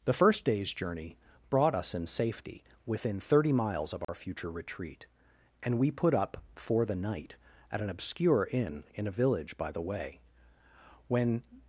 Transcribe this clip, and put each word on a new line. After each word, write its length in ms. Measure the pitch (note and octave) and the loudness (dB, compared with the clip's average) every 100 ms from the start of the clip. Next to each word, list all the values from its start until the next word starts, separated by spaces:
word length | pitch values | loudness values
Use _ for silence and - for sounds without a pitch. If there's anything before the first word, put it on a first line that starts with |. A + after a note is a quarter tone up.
The 80 | - | 0
first 320 | B2 G3 G#3 | 6 6 6
day's 280 | - G#2 G2 | 0 0 -2
journey 420 | - F#2 E2 E2 - - - _ | -4 -6 -6 -10 -16 -20 -20 _
brought 240 | C3+ D#3 | 4 4
us 180 | G#2+ - | 2 -2
in 140 | F2+ E2+ | -2 -2
safety 560 | - A#2 - - - _ _ - | 0 -2 -2 -12 -16 _ _ -6
within 320 | G#2+ A#2 G2 | -2 -2 -4
thirty 340 | - D3 D3+ | 4 4 6
miles 400 | C3 A2 D#2+ D#2 | 2 2 -2 -4
of 80 | E2+ | -6
our 140 | E2+ | -8
future 340 | F2+ - E2+ F2 | -8 -8 -8 -8
retreat, 560 | E2 D#2+ - E2+ C#2+ - _ _ _ _ _ | -8 -10 -10 -10 -10 -20 _ _ _ _ _
and 160 | A#2+ A#2+ | -2 2
we 140 | C#3 | 2
put 240 | D3 E3+ | 2 2
up 220 | B2 G2 - - | 2 0 -6 -18
for 300 | - - A2+ A2 | -16 0 2 2
the 80 | |
night 400 | F#2 G#2 F2+ - - - - - | 0 -2 -4 -8 -18 -20 -20 -8
at 100 | G#2+ | -6
an 80 | G#2 | -4
obscure 580 | F2 - - E3+ B2+ F#2 | 0 0 2 4 4 2
inn 320 | B2+ G2 C#2+ - | 0 -2 -6 -12
in 140 | - G#2 | -6 -6
a 100 | G2 | 0
village 400 | C3 G2 C#2+ - | 2 2 -4 -8
by 140 | D#2 | -6
the 100 | E2 | -4
way. 380 | E2+ G2+ D#2 - _ _ - _ _ - - - _ | -6 -6 -8 -12 _ _ -20 _ _ -20 -20 -20 _
When 360 | B2 A#2+ A#2 - - | 2 2 0 -4 -20